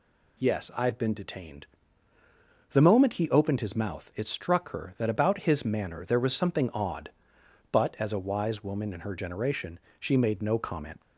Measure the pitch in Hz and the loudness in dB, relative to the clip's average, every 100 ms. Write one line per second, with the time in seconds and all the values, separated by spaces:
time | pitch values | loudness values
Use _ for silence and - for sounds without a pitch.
0 | _ _ _ _ 127 95 - - 123 117 | _ _ _ _ 0 0 -4 -2 -2 0
1 | 113 104 98 95 82 71 - _ _ _ | -2 -2 -8 -12 -14 -16 -20 _ _ _
2 | _ _ _ _ _ _ _ 139 160 226 | _ _ _ _ _ _ _ 6 8 8
3 | 262 - 165 139 - 131 104 101 110 76 | 6 2 2 4 4 0 -2 -2 -2 -6
4 | - - 107 - - 175 - 82 90 - | -10 -6 -4 -4 0 -2 -2 -10 -10 -4
5 | 113 110 156 202 - 147 113 107 95 82 | -2 2 0 0 0 0 0 -2 -4 -8
6 | - 120 127 - 180 165 127 110 98 76 | 0 0 2 2 0 0 -2 0 -4 -4
7 | 76 _ _ _ _ _ _ 110 120 - | -12 _ _ _ _ _ _ 0 0 -4
8 | 107 101 95 101 107 104 98 101 107 87 | -4 -4 -4 -2 -2 -4 -6 -6 -6 -6
9 | 87 90 90 87 127 139 85 85 _ _ | -8 -8 -8 -4 -4 -4 -8 -14 _ _
10 | - 135 117 104 107 113 - 85 76 80 | 0 2 4 0 0 0 -2 -8 -8 -14
11 | _ | _